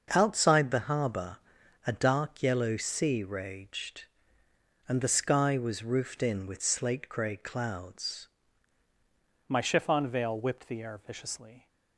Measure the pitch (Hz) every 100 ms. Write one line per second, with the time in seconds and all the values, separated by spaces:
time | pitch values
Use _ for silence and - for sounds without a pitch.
0 | - 175 208 - - 156 135 123 107 147
1 | 139 101 90 87 _ _ - _ - 107
2 | 131 139 151 - 131 123 117 110 - -
3 | 156 120 95 98 95 95 98 - - -
4 | - _ _ _ _ _ _ _ - 127
5 | - - - 143 143 135 120 101 113 127
6 | 127 - 123 101 95 92 - - 123 127
7 | - - 110 101 - 123 117 90 90 -
8 | - - - _ _ _ _ _ _ _
9 | _ _ _ _ _ 127 - 170 - 151
10 | 135 123 117 110 127 123 - 117 113 107
11 | - - - - 110 123 _ _ _